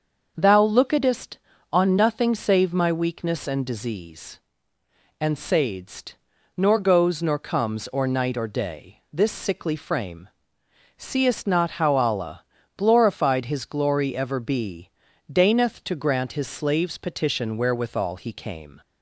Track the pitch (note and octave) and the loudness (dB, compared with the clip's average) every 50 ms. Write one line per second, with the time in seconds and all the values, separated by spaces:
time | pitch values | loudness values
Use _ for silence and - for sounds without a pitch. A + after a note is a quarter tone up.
0 | _ _ _ _ _ _ _ - D#3+ G3 G#3 G#3 G#3 G#3+ G#3+ A#3 C4+ - D4+ D4 | _ _ _ _ _ _ _ 2 4 6 6 6 6 6 4 4 4 4 2 2
1 | A3+ B3+ B3 - - _ - _ _ _ _ _ _ _ - F3+ F#3+ G3 F#3 F#3+ | 2 2 0 -2 -8 _ -20 _ _ _ _ _ _ _ 2 2 4 4 4 4
2 | G#3 A3+ - - A#3+ A#3 A#3 - - - G3 F#3 F#3 F3 E3+ F3+ F3 E3+ E3 E3 | 2 2 2 0 0 0 0 -2 2 2 4 4 4 2 2 0 0 0 0 0
3 | E3+ E3+ E3 - - E3 E3+ D#3 - D3+ C3+ C#3 C3 C3 A#2+ G#2 A#2 A#2+ A2 F#2+ | -2 -4 -4 -4 -4 -4 -4 -4 -4 -4 -2 -2 -2 -2 -6 -4 -4 -6 -6 -6
4 | E2+ E2+ D#2 - - - - _ _ _ _ _ _ _ _ _ _ _ _ _ | -10 -14 -16 -18 -18 -18 -20 _ _ _ _ _ _ _ _ _ _ _ _ _
5 | _ _ _ _ D#3 D#3 D3+ - - - F#3+ E3 C#3+ A#2 G2 F#2 F#2 - - - | _ _ _ _ -2 -2 -2 -2 -2 0 2 2 2 0 -4 -8 -10 -14 -18 -18
6 | _ - - _ _ _ _ _ _ _ _ - F#3 G3+ G#3+ G#3+ F#3+ G3 F#3 F3 | _ -18 -20 _ _ _ _ _ _ _ _ 0 2 2 2 4 4 4 4 6
7 | F3 F3 E3+ D3 E3+ D#3+ D3 D3 - - - C#3+ A#2+ A2 A2 A2 - - - C#3 | 4 2 0 -2 -2 -2 -2 -2 -4 -2 0 0 0 0 -2 -6 -6 -6 -4 -2
8 | C3+ C3 C3 C3 B2+ B2+ B2 B2 A2+ G#2+ G2+ B2+ G#2+ F2+ D#2+ D2 - F#2 - _ | -2 0 0 0 0 -2 -2 -4 -6 -4 -4 -4 -4 -4 -6 -10 -14 -20 -20 _
9 | _ _ - D3+ G3+ A3 - - - - F#3 _ - E3+ D#3 D3+ - - E3+ C3 | _ _ -2 0 0 0 -2 -6 -4 -4 -4 _ -4 -6 -6 -6 -4 -4 -4 -4
10 | G#2 F2+ E2+ E2 F#2 - _ _ _ _ _ _ _ _ _ _ _ _ _ _ | -4 -6 -10 -14 -18 -20 _ _ _ _ _ _ _ _ _ _ _ _ _ _
11 | - - - C4 C4 B3+ A#3+ - - G3+ F#3 F3 E3+ E3+ - - E3 D3+ C#3+ C3+ | -16 -6 -2 0 2 2 0 0 -2 0 0 0 0 -2 -2 0 0 2 2 2
12 | B2 A#2 G#2+ G2 F2 D#2 D#2+ - _ _ _ _ _ _ _ - F#3+ A3 A3+ A#3+ | 2 2 0 -2 -4 -8 -12 -16 _ _ _ _ _ _ _ -2 2 4 6 6
13 | A#3 G#3 - - D#3+ C3+ C3 C3 B2 A#2 D3+ C3+ - _ - D3 C#3+ D3 C#3+ C#3+ | 4 4 2 2 0 2 2 0 0 -2 -6 -6 -6 _ -4 -2 0 2 2 2
14 | C#3+ C#3 - A#2+ C3+ B2 C3+ B2+ A#2 A#2+ C#3 B2 A2+ G2+ F2 E2 F2+ _ _ _ | 0 -2 -2 -4 -4 -4 -4 -6 -2 -2 -2 -2 -2 -4 -8 -10 -16 _ _ _
15 | _ _ _ _ _ - C3+ F3+ F3+ G3+ A3+ A#3+ A#3+ A#3 - - _ - F#3 C#3+ | _ _ _ _ _ -2 2 2 4 4 4 2 0 0 -2 -8 _ -8 -8 -2
16 | D3 D3+ C3+ B2+ B2+ B2+ - D3 C3+ - - - D3+ D3 D3 D#3+ F3 E3 - - | 0 0 0 0 -2 -4 -4 -6 -6 -6 -8 -4 -2 0 0 0 -2 -4 -6 -8
17 | - F3+ - - D#3+ D3 - - A#2+ A2 A2 A2 A#2+ B2 B2 A#2+ A#2+ A2+ - A2+ | -10 -10 -6 -2 -4 -2 -2 -2 -4 -4 -2 -2 0 0 0 -2 -4 -4 -2 -4
18 | G2 F2 F2+ F#2 - A#2 - - - A2+ F2 D#2+ D#2 D2 C#2 D2 _ _ _ _ | -4 -4 -6 -8 -10 -10 -10 -8 -10 -8 -8 -8 -12 -16 -20 -20 _ _ _ _